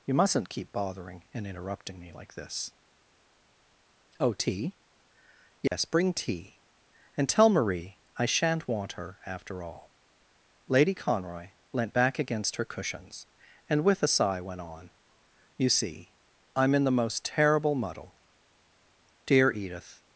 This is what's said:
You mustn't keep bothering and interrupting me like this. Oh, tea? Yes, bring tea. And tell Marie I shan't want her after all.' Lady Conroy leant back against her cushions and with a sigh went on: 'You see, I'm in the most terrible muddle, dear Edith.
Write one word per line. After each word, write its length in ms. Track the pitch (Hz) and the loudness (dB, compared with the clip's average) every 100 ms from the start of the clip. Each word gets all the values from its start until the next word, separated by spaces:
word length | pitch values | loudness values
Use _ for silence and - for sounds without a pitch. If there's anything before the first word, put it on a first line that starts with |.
You 80 | - | 2
mustn't 360 | 139 190 131 90 | 2 4 2 -2
keep 220 | - 90 | -8 -6
bothering 540 | 101 98 95 92 90 _ | -4 -4 -6 -12 -14 _
and 120 | 117 | -10
interrupting 540 | 101 90 92 98 - 92 | -8 -8 -6 -8 -10 -14
me 120 | 87 | -16
like 220 | 85 - | -16 -14
this. 400 | - 73 - - _ _ _ _ _ _ _ _ _ _ _ _ _ _ _ | -14 -10 -10 -10 _ _ _ _ _ _ _ _ _ _ _ _ _ _ _
Oh, 140 | 127 | 0
tea? 440 | 104 - 95 143 - _ _ _ _ _ - _ _ | 0 -4 -2 -4 -8 _ _ _ _ _ -20 _ _
Yes, 240 | 139 - | -2 -2
bring 280 | - 165 185 | 0 2 0
tea. 480 | 170 - 87 - _ _ _ _ _ _ | -2 -4 -6 -8 _ _ _ _ _ _
And 140 | - 139 | -4 0
tell 200 | - 220 | 6 6
Marie 500 | 185 110 90 90 - _ - | 6 2 0 -6 -18 _ -4
I 80 | |
shan't 440 | 120 - 165 160 - | 0 2 0 -2 -2
want 260 | 110 98 | -4 -4
her 260 | - 90 92 | -8 -12 -12
after 360 | - 92 - 92 | -10 -10 -8 -8
all.' 300 | 85 80 - _ _ _ _ _ _ _ - | -8 -12 -20 _ _ _ _ _ _ _ 2
Lady 280 | 131 160 | 4 4
Conroy 540 | 190 - 107 90 87 90 _ _ | 2 0 -2 -2 -10 -14 _ _
leant 220 | 127 110 | -4 0
back 260 | 123 127 - | 2 2 2
against 380 | 131 110 104 - | -2 -2 -2 -4
her 80 | |
cushions 600 | 113 - 92 - 92 - - _ - - _ | -6 -6 -6 -8 -14 -18 -20 _ -20 -20 _
and 140 | 151 | 2
with 180 | 175 190 | 4 4
a 60 | 143 | 2
sigh 340 | - 104 92 | 2 2 0
went 200 | 92 90 | -6 -8
on: 300 | 85 80 92 _ _ _ _ _ _ - | -10 -14 -18 _ _ _ _ _ _ 0
'You 120 | 131 | 2
see, 460 | - 92 78 90 _ _ _ _ | 2 -2 -8 -18 _ _ _ _
I'm 200 | 131 131 | 2 4
in 100 | 143 | 4
the 60 | 139 | 4
most 340 | 127 117 - | 2 0 -4
terrible 500 | - - 151 151 151 | -4 2 4 4 2
muddle, 400 | 143 98 78 - _ _ _ _ _ _ _ _ _ _ _ | -2 -4 -8 -16 _ _ _ _ _ _ _ _ _ _ _
dear 260 | - 135 131 | 4 6 6
Edith. 520 | 110 95 87 - - _ | 0 -6 -8 -12 -20 _